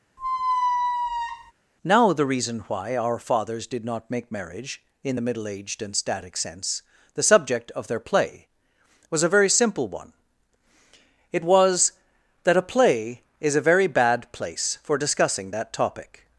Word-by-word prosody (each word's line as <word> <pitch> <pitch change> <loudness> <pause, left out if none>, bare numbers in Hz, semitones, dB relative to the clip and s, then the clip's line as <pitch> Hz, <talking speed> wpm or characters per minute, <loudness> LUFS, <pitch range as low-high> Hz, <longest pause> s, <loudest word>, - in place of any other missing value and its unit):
Now 220 -1 +6
the 150 -3 0
reason 120 -4 -2
why 125 +3 -5
our 120 -1 -1
fathers 115 0 -3
did 125 -3 -8
not 115 -1 -7
make 120 -1 -6
marriage, 105 +7 -10 0.2
in 130 -2 -4
the 120 - -4
middle 120 -3 -4
aged 100 0 -8
and 100 -1 -9
static 90 -3 -3
sense, 95 +3 -3 0.3
the 145 - -5
subject 125 - +4
of - - -9
their - - -4
play - - -1 0.6
was 160 0 +1
a 175 - +4
very 200 0 +5
simple 210 +2 +4
one; - - -13 1.2
it 175 -1 -2
was 185 0 +6 0.5
that 175 0 +4
a - - +6
play 125 - +1 0.2
is 150 -1 0
a 150 - +3
very 180 +5 +5
bad 120 -7 +2
place - - -4
for 150 - 0
discussing 140 - 0
that - - -7
topic. - - -5
125 Hz, 150 wpm, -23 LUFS, 115-175 Hz, 1.2 s, Now